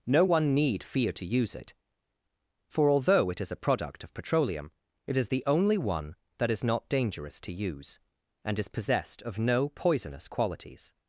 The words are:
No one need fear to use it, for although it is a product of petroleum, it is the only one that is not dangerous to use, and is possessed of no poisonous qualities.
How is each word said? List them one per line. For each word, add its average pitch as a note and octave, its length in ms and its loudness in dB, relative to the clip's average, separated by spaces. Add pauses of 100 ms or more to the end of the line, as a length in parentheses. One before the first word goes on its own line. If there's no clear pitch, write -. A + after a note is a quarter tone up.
No D3 200 4
one D#3+ 300 4
need C3+ 280 2
fear A#2 300 0
to - 140 -8
use A2+ 280 0
it, - 200 -12 (920)
for D3 220 4
although C#3+ 400 4
it F2+ 100 -4
is F#2 120 -4
a - 40 -4
product - 480 -2
of - 100 -18
petroleum, F2+ 580 -2 (340)
it C3 120 0
is B2 100 0
the C3 180 -2
only F#3+ 300 2
one E2 380 -2 (240)
that A#2 120 0
is A2 140 0
not A#2 240 0
dangerous G2+ 540 -2
to G2 100 -8
use, F2 480 -6 (440)
and G#2+ 160 -2
is G2+ 80 -4
possessed - 560 -2
of G#2 140 -6
no B2 300 2
poisonous C3+ 600 -2
qualities. - 680 -4 (140)